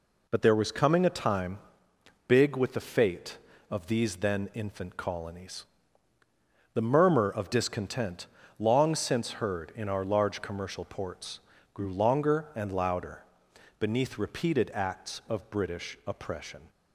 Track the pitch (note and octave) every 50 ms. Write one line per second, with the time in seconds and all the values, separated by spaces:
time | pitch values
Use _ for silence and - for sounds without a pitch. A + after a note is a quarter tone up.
0 | _ _ _ _ _ _ - G#2+ - A2+ A2 G#2+ G#2 - - - D3 C#3 E3 F3
1 | F3+ F3 F3+ - - A#2+ G2+ F#2+ F2+ F2+ F#2 G2+ - - _ _ _ _ _ _
2 | _ - _ _ _ - B2 C3 C#3+ C#3+ C3 B2+ B2+ A#2+ - A#2+ - - - C3+
3 | A#2 F#2+ F2 - - - - - - - - - _ _ G#2+ G2+ - - A2+ A2+
4 | A#2 G#2+ F#2 F#2 - G2+ G2+ G2+ G2 G2+ - A2+ G#2+ G2+ - - F#2+ F2+ - -
5 | - G2 F2+ E2+ E2 E2+ E2+ F2 F#2 F2+ - - - _ _ _ _ _ _ _
6 | _ _ _ _ _ _ _ _ _ _ _ _ _ _ _ A#2+ A2+ A#2 C3 D#3
7 | F3+ F#3+ E3 B2 G#2 G2 - A2 G2 - - A#2+ G#2+ - - A#2 G2+ F2+ - B2+
8 | A2+ F#2 F2 - - _ _ - - - _ - G#2+ A2 A#2 C#3 D3+ D#3+ D#3+ D3+
9 | - - C#3+ A#2+ A2 - - - A#2 G#2 F#2 E2+ D#2+ - - A#2 G#2+ G2+ G2 F#2+
10 | F#2+ F#2+ G#2 G#2 G#2 G2+ G2+ - - - G#2 G2 G2 F#2 - - F2 - - -
11 | G2 F2+ - - - - - - _ _ _ - _ _ _ - G2+ G2 F#2 F#2
12 | G#2+ A#2 C3 D3 D3 D3+ D3+ D#3 D#3 - - A2+ G#2 G2 F#2+ F#2 F2+ F#2 F2+ F2+
13 | E2 D#2 D#2 - - _ _ _ _ _ _ - - - _ _ A2 G#2 A2 B2+
14 | C3 - - - G#2 - - - - E3+ D#3+ C3 G2 - - G#2 G2 F#2+ F#2+ -
15 | - - - - _ - A#2 G2 - _ - G#2 F#2+ E2 F2 - - - - -
16 | _ G2+ G2 _ - - F2 D#2+ - - - D2+ D#2+ E2 _ _ _ _